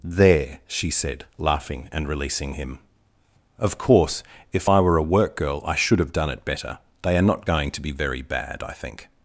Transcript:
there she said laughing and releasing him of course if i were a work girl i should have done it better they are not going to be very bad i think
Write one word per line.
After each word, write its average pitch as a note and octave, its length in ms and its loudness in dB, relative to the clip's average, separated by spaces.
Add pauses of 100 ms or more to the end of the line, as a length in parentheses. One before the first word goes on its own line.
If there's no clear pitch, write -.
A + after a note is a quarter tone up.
there E2+ 640 4
she - 240 -4
said C#2 360 -6 (120)
laughing D2 540 -2
and D2+ 160 -4
releasing C#2 460 -6
him C2 260 -10 (760)
of G#2+ 200 -2
course F#2 440 4 (300)
if F#2+ 180 0
i G2 120 6
were F2+ 160 4
a D#2+ 60 4
work F#2 340 2
girl C#2+ 300 -4
i D#2+ 80 -4
should - 240 2
have D#2 140 0
done D#2 180 -2
it B1 140 -10
better - 340 -8 (240)
they F2+ 160 2
are F2+ 40 4
not - 240 2
going D2+ 280 0
to C#2+ 100 -10
be D2 100 -6
very C2+ 300 -6
bad - 400 -8
i - 100 -10
think - 360 -14 (160)